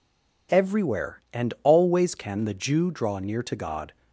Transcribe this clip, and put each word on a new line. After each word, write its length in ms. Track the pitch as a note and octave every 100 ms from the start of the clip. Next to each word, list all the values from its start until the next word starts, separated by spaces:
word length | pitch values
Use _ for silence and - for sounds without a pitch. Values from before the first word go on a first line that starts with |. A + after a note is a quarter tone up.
| _ _ _ _ _
Everywhere 680 | F3+ F#3+ G#3+ E3+ G2 C#2+ - _
and 220 | A#2 A#2+ -
always 540 | C#3 D#3+ F3+ F3 F3+ -
can 280 | G#2 G2+
the 100 | G#2+
Jew 360 | F#2 C3 D3+ F3+
draw 300 | E3 A2 G2
near 240 | F#2+ A2+
to 120 | B2
God 380 | G#2+ E2+ D#2 D2+ _ _